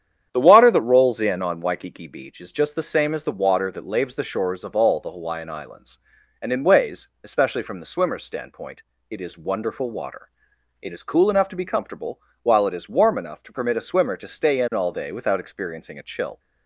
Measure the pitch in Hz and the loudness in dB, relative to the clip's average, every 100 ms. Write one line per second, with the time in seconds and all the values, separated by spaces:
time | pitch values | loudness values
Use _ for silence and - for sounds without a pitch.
0 | _ _ _ 127 147 214 240 185 117 127 | _ _ _ 4 8 10 8 4 4 6
1 | 131 113 104 92 90 85 87 90 90 - | 6 2 0 0 -2 -2 -2 -4 -8 -14
2 | 80 71 67 - 87 - 147 - - 156 | -16 -14 -16 -14 -10 -2 -2 -2 -2 0
3 | 151 156 151 101 95 92 95 87 90 110 | 0 -2 -6 0 2 2 0 -6 -4 -2
4 | 127 135 123 113 92 92 98 104 113 78 | -2 -4 -6 -2 -2 -2 -4 2 4 2
5 | 85 87 82 82 80 78 64 - - - | -4 -8 -8 -8 -8 -12 -12 -18 -20 -20
6 | _ _ _ _ 113 127 151 180 78 90 | _ _ _ _ -6 -2 4 4 4 -8
7 | - _ - - 135 127 - 95 78 - | -12 _ -6 0 0 -2 -6 -10 -8 -2
8 | 165 92 - 78 64 - 71 67 _ _ | -2 -2 -8 -10 -12 -14 -14 -14 _ _
9 | _ 104 90 87 80 98 110 - 123 104 | _ -10 -10 -8 -4 -2 -4 -4 -6 -6
10 | 67 - - _ _ _ _ _ - 85 | -10 -12 -20 _ _ _ _ _ -10 -10
11 | - 160 202 196 190 180 180 220 - 82 | -2 2 4 2 0 -4 -4 -4 -4 -8
12 | 78 - _ _ 120 107 101 87 - 127 | -8 -8 _ _ 4 4 4 -2 -4 2
13 | 220 139 80 78 - 120 120 113 - 185 | 2 2 -8 -14 -12 -4 -2 -2 0 0
14 | 135 92 101 - 151 135 120 110 90 82 | 0 -4 -6 -2 0 2 0 0 -2 -2
15 | 73 104 110 98 - - 90 80 - 71 | -6 -4 -2 -2 -4 -8 -8 -8 -12 -16
16 | - - 80 - _ _ | -12 -6 -6 -8 _ _